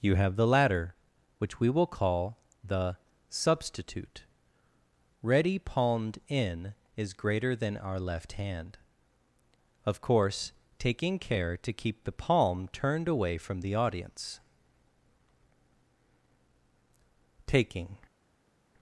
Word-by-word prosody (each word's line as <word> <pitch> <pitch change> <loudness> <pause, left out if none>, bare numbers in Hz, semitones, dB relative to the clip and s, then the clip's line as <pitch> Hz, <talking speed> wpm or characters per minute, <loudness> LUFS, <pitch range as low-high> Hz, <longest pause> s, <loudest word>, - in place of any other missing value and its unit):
You 100 -2 +5
have 95 0 +3
the 115 +1 +5
latter, 105 -10 +5 0.4
which - - -4
we 120 - +5
will 170 +7 +5
call 95 - -1 0.2
the" 95 -3 -1 0.3
substitute," - - -1 1.0
ready 155 +11 +4
palmed 115 - 0
in 100 - -2 0.2
is 105 -3 -4
greater 110 +6 +1
than 105 -3 -3
our 95 -2 -5
left 85 -2 -5
hand, 95 -2 -8 1.1
of 105 -3 -1
course 105 -5 +3 0.3
taking 170 +10 0
care 90 - -1
to 120 - -5
keep 110 0 -5
the - - -4
palm 95 - +3
turned 155 +5 0
away 90 - +1
from 90 +3 -7
the 95 +3 -3
audience. 110 -6 -2 3.1
Taking 100 -7 +1
105 Hz, 105 wpm, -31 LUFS, 90-125 Hz, 3.1 s, You